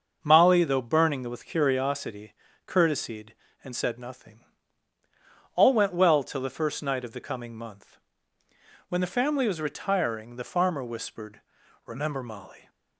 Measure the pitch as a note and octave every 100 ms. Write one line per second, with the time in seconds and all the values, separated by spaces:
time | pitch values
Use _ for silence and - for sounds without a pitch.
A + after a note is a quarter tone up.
0 | _ _ D3 D#3+ F3+ F3+ D#3 C3+ A#2+ D#3
1 | D#3+ C#3 B2 A#2+ - E3 C#3+ C3 C3+ C#3
2 | B2 G2+ G#2+ _ _ _ - F#3+ E3 D3
3 | - A2 G#2+ _ _ _ C3+ B2 B2+ A#2
4 | B2 B2+ - G#2+ _ _ _ _ _ _
5 | _ _ _ - _ - A3+ A#3+ G3 F3
6 | F3+ D3+ B2+ C3+ C3 - D#3 - C#3+ C3
7 | A#2+ A#2 - B2 A#2+ A2+ A2+ G2+ - _
8 | _ _ _ _ _ _ _ - _ F3+
9 | F3+ B3 C#4 C#4+ A#3+ D#3+ D3+ - - G3
10 | C3 A2 A2+ A#2+ B2 F3 F#3 D#3 A#2+ A#2
11 | - - G#2+ A2 _ _ _ _ - A2+
12 | D3+ C#3 A#2+ G#2 F#2 - - _ _